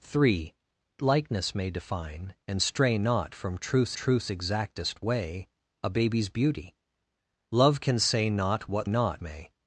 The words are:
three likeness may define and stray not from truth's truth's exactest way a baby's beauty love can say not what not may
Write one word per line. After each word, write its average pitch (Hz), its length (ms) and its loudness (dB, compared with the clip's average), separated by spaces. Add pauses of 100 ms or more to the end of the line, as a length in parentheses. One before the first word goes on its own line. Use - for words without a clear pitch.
three 107 540 2 (460)
likeness 135 540 0
may 95 140 -2
define 87 640 -8 (120)
and 95 140 -2
stray 123 360 2
not 107 360 0
from 92 240 -6
truth's - 400 0
truth's 123 400 0
exactest 98 720 -4
way 95 460 -4 (340)
a 98 80 -2
baby's 113 400 0
beauty - 440 -2 (760)
love 139 300 6
can 123 180 0
say 110 320 2
not 101 360 0
what 101 220 -2
not 101 360 0
may 80 300 -12 (160)